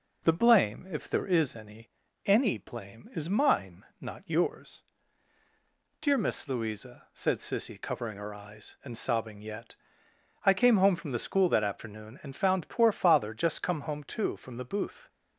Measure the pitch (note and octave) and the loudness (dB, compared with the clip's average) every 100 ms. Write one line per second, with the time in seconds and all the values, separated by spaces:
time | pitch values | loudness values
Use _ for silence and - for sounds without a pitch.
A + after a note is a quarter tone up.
0 | _ _ - E3 A#3 A3 G#2+ A#2 F#3+ E3 | _ _ 0 4 6 6 4 -4 -8 -8
1 | - G#2 - F3 C#3+ A2+ G#2+ G#2+ - _ | -2 -2 2 2 2 -4 -12 -16 -18 _
2 | _ _ - G#3+ C4 A2 - A#2 G2+ A2 | _ _ 2 2 2 -2 -6 -10 -10 -14
3 | F#3 G#3+ D3+ G#3 D4 A#2+ F#2+ F2+ - _ | -8 -6 -2 2 2 2 -2 -16 -20 _
4 | A#2+ G2+ - E3 E3+ - C#3+ - _ _ | -10 -10 -2 0 0 -4 -14 -16 _ _
5 | _ _ _ _ _ _ _ _ _ _ | _ _ _ _ _ _ _ _ _ _
6 | C#4+ C#4 D3+ - - B2+ A2 G#2+ B2 C3 | 2 2 2 0 -2 0 0 -4 -10 -16
7 | _ - D#3+ A#2 - B2 - G2+ - B2+ | _ -2 0 2 0 -2 -4 -8 -6 -4
8 | A#2 G2+ G#2 G#2 G2+ G#2+ - - C3 A#2 | -4 -6 -8 -8 -12 -14 -16 -12 -8 -4
9 | - A#2 A2 G#2 G#2+ G#2+ - - _ _ | 0 0 -2 -10 -8 -8 -10 -20 _ _
10 | _ _ _ _ - F#3+ B3 G#3 G3 F3+ | _ _ _ _ 0 4 4 6 4 2
11 | D3 B2 - F#3+ F3+ A2+ G#2 - A2 G#2+ | -2 -2 0 2 4 4 0 -6 -10 -10
12 | G#2+ B2 C#3+ - F#3+ F#3+ - - A3+ - | -12 -12 -12 -2 0 0 -2 2 2 4
13 | F3+ D3+ G#2+ A2+ E3 - - D#3+ C3+ D3 | 4 4 2 -2 -2 0 -2 -2 -4 -6
14 | - - F#3+ G#2 - A#2+ B2 G3+ E3 - | -6 -2 -2 -2 -8 -8 -4 -4 -4 -8
15 | - _ _ | -20 _ _